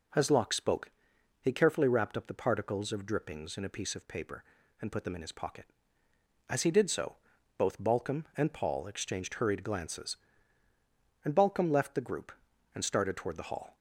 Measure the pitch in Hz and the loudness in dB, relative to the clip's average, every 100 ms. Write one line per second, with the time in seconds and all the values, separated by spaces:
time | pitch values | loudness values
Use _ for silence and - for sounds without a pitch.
0 | _ - 139 139 - - - 87 - _ | _ 0 6 4 4 0 0 0 -2 _
1 | _ _ _ _ 135 127 160 160 135 120 | _ _ _ _ -4 4 4 6 4 4
2 | 104 113 - 98 131 107 - 101 104 107 | 0 -4 -8 -2 0 0 0 -4 -2 -6
3 | 98 101 - 78 78 - 95 - 95 - | -2 -4 -4 -12 -10 -8 -8 -6 -6 -8
4 | - 90 78 71 _ _ _ _ 110 107 | -8 -8 -8 -12 _ _ _ _ -6 -6
5 | 90 87 80 - 80 - - _ _ _ | -6 -8 -10 -8 -8 -8 -20 _ _ _
6 | _ _ _ _ - 131 170 185 208 - | _ _ _ _ -6 0 4 4 4 0
7 | 71 - _ _ _ - 98 - 101 120 | -4 -8 _ _ _ 0 0 2 2 2
8 | - 139 156 - 156 - 85 67 90 - | 2 -4 -4 -2 -2 0 -2 -2 -6 -8
9 | - 98 90 - 113 98 98 101 78 - | -4 -4 -4 -2 0 0 -2 -4 -4 -10
10 | - - _ _ _ _ _ _ _ _ | -8 -10 _ _ _ _ _ _ _ _
11 | _ _ - 151 196 196 175 143 - - | _ _ 2 4 4 4 2 2 2 -4
12 | 120 82 - - _ _ _ 107 101 113 | -4 -6 -8 -20 _ _ _ -6 0 0
13 | 95 92 95 80 82 - - _ | 0 -2 -6 -8 -8 -8 -10 _